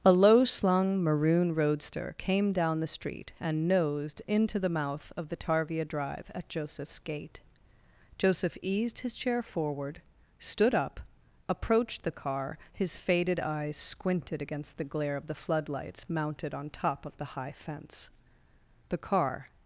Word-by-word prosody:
A 190 - +11
low 210 +7 +9
slung 190 -5 +4
maroon 165 +1 +4
roadster 150 -1 +1
came 200 +1 +2
down 165 -3 +2
the 160 - -1
street - - -5
and 160 0 -1
nosed 150 -5 +1
into 215 0 +3
the 185 -2 +1
mouth 150 -2 -3
of 170 -3 -5
the 170 - -5
tarvia 160 0 0
drive 145 -2 -5
at 180 - -8
Joseph's 150 -2 -3
gate. 155 -3 -8 0.8
Joseph 185 -2 +3
eased 210 +5 0
his 250 -2 -1
chair 240 -1 0
forward, 150 -6 -4 0.4
stood - - +3
up, - - 0 0.5
approached 225 +1 +1
the 165 - -1
car, 135 +2 -4 0.2
his 185 -4 +1
faded 175 -1 +2
eyes 150 -1 -2
squinted 170 -5 0
against 145 0 -5
the 160 - -4
glare 145 0 -2
of 140 - -9
the 155 - -4
floodlights 150 -3 -3
mounted 150 -2 -3
on 145 +1 -6
top 140 0 -2
of 145 - -12
the 145 - -9
high 140 +1 -7
fence. 155 -1 -9 0.8
The - - -1
car - - 0
160 Hz, 155 wpm, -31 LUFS, 150-185 Hz, 0.8 s, A